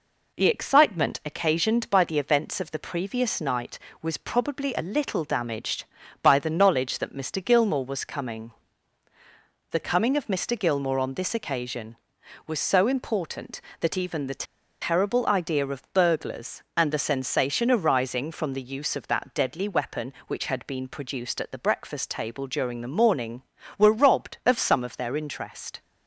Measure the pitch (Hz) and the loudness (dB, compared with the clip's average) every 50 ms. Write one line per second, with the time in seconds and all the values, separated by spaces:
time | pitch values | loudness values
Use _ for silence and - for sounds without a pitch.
0 | _ _ _ _ _ _ _ - 190 180 - - - - - 285 311 - 190 170 | _ _ _ _ _ _ _ 2 2 2 2 0 -4 4 6 6 6 6 4 -2
1 | 147 - - - _ 147 _ - - 156 156 165 - 220 226 240 226 - - 190 | -2 -2 -2 -6 _ -10 _ -2 0 0 0 2 2 2 2 0 0 4 4 4
2 | 175 156 160 147 139 - 151 143 151 - - - 170 - - 147 - - - 170 | 4 4 0 -2 2 2 2 2 2 -2 -6 -6 -6 -6 -6 -10 -8 -4 -4 -4
3 | 185 202 - 247 254 220 - - 160 139 127 120 117 - - - - - - _ | -4 -2 0 -2 0 0 -2 -2 -2 -2 -2 -2 -4 -6 -12 -16 -16 -20 -18 _
4 | - 165 156 - _ - - 240 233 294 269 - 269 277 - - - 180 214 294 | -6 -6 -6 -6 _ 0 0 0 0 0 -4 -4 -4 -2 -2 -2 -4 -2 -2 -2
5 | 277 - - 190 151 - 143 123 120 117 113 107 - - - - - _ _ - | -2 0 -2 -4 -2 0 -2 -2 -2 -4 -6 -8 -6 -8 -8 -8 -10 _ _ -20
6 | - - - _ - 151 139 143 - 160 160 170 196 196 160 131 135 131 - - | -20 -20 -20 _ 6 6 6 6 4 0 2 4 4 6 6 4 0 -2 -4 -6
7 | - - - - 170 - - 190 180 - 240 240 226 208 170 139 131 127 135 131 | -6 -6 -6 -8 -8 -6 -6 -6 2 4 4 6 6 4 2 0 -2 -2 -6 -6
8 | - - - 156 131 123 113 110 110 117 - _ _ _ _ _ _ _ _ _ | -6 -6 -6 -6 -4 -4 -6 -8 -10 -12 -16 _ _ _ _ _ _ _ _ _
9 | _ _ _ _ - - - _ _ _ _ _ _ _ - 160 - - - 180 | _ _ _ _ -20 -20 -20 _ _ _ _ _ _ _ -4 -2 -2 2 0 2
10 | 208 254 277 294 - - 196 - - - 247 - - 170 147 143 139 135 135 135 | 2 4 2 0 0 -2 -4 -4 -2 -4 -4 0 2 0 2 2 0 0 0 0
11 | 131 131 135 - - - - 226 - - 143 123 123 123 - 123 110 110 113 _ | -2 -2 -2 -4 -4 -4 -4 -4 -4 -4 -4 -4 -4 -6 -6 -8 -8 -10 -14 _
12 | _ _ _ _ _ - - - _ - 160 - - - - 185 196 240 269 254 | _ _ _ _ _ -20 -20 -18 _ -6 -6 -4 0 4 4 4 6 4 2 0
13 | - - 233 196 165 - - - - - - - - - - _ - 160 - 185 | -2 -2 -2 -2 -2 -4 -8 -10 -10 -12 -14 -16 -16 -18 -6 _ -2 0 0 0
14 | 180 175 - 156 143 131 135 _ - _ _ _ _ _ _ _ - - 170 175 | -4 -2 -2 -4 -4 -4 -6 _ -8 _ _ _ _ _ _ _ -2 0 2 2
15 | 196 202 240 247 240 - 202 185 165 - 160 143 139 135 139 135 _ _ _ 190 | 2 2 2 0 2 2 0 0 0 0 0 0 0 -2 -4 -8 _ _ _ 4
16 | 180 170 165 147 - 123 - - 117 - - - _ _ _ - 165 147 151 143 | 4 4 4 2 0 -6 -6 -6 -10 -12 -14 -16 _ _ _ 2 2 2 2 0
17 | - - 143 131 131 - - 156 135 143 - - 233 240 262 208 160 156 135 127 | 0 0 0 0 0 0 0 0 0 2 0 0 2 2 2 4 4 2 2 2
18 | 127 127 - 123 131 160 - - 160 139 135 135 127 123 135 135 151 - - 143 | 0 0 -2 -4 -4 -4 -4 -4 -4 -2 -2 -4 -6 -6 -8 -6 -4 -4 -6 -6
19 | - - 120 107 - 135 _ 156 135 127 - 165 196 208 170 160 135 - - 135 | -2 -2 -2 -2 -2 -4 _ 0 0 0 0 -4 -6 0 0 -2 -2 -2 -6 -6
20 | 117 131 - - - _ 143 - - - 135 123 - - 135 131 131 131 - - | -6 -6 -10 -14 -8 _ -6 -6 -2 -4 -4 -4 -4 -6 -6 -6 -6 -8 -8 -10
21 | 139 - - 123 120 - - - - - - 127 - 202 - - - - 151 135 | -8 -6 -6 -8 -6 -6 -6 -6 -6 -6 -6 -2 -2 -2 -2 -2 -4 -10 -8 -8
22 | - - - - 117 113 113 - 139 131 - 147 131 123 120 120 117 123 147 190 | -6 -6 -6 -6 -6 -6 -4 -6 -8 -4 -2 -2 -2 -2 -4 -6 -6 -4 2 4
23 | 233 226 175 135 120 113 117 127 _ _ _ _ - - - - 208 214 220 214 | 4 4 4 2 -2 -6 -8 -10 _ _ _ _ -20 -20 2 6 6 6 6 6
24 | 277 269 175 123 - - - - _ 240 254 - - - 160 131 123 123 - - | 6 6 6 4 0 -8 -18 0 _ 2 2 2 2 2 2 2 2 -6 -6 -4
25 | 127 120 131 151 156 143 - - 107 98 - - - - - - _ _ _ _ | -4 -2 -2 -2 -4 -6 -6 -8 -8 -10 -10 -14 -14 -14 -16 -16 _ _ _ _
26 | _ | _